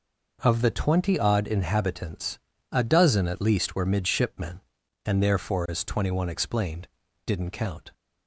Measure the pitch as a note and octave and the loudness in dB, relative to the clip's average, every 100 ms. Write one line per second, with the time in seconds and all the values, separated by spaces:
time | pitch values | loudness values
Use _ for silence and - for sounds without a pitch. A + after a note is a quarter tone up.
0 | _ _ _ _ B2+ A#2 A#2 - - E3+ | _ _ _ _ 2 4 0 2 2 2
1 | F#3+ F3+ G#2 G#2 G#2 G#2 F2 G#2+ F#2+ - | 2 2 4 2 2 -2 0 0 0 -4
2 | E2 D#2+ - - _ _ _ B2+ A#2 D#3+ | -10 -8 -10 -10 _ _ _ -2 2 4
3 | F3 G#2 F2+ F2+ G#2+ G2+ - G2 F#2 G2+ | 6 4 0 0 2 2 0 -2 0 0
4 | F#2 - B2+ - E2+ F2+ _ _ _ _ | 0 -2 -2 -4 -10 -10 _ _ _ _
5 | - G2 G2+ G2 - F#2 E2+ F2 - - | -2 2 2 2 0 -4 -2 -6 -4 -2
6 | F#2+ F#2 F2 E2 - A#2 F2+ E2 - _ | 0 0 -2 -4 -4 -2 -2 -6 -12 _
7 | _ _ - F#2+ F2+ - G#2 D#2+ - _ | _ _ -4 -2 -4 -4 -6 -6 -14 _
8 | _ _ | _ _